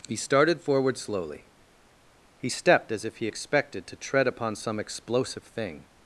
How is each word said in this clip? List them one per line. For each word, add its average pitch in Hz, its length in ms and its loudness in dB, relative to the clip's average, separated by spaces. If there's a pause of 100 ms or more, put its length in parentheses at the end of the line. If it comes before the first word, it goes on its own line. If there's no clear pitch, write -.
He 117 80 -4
started 151 460 4
forward 135 360 2
slowly. 85 480 -6 (920)
He 127 120 -6
stepped - 440 4
as 104 120 -4
if 110 140 -8
he 113 100 -4
expected - 640 -2
to - 100 -16
tread 135 300 0
upon 113 280 -2
some 107 240 -6
explosive - 640 -4
thing. 82 440 -10 (180)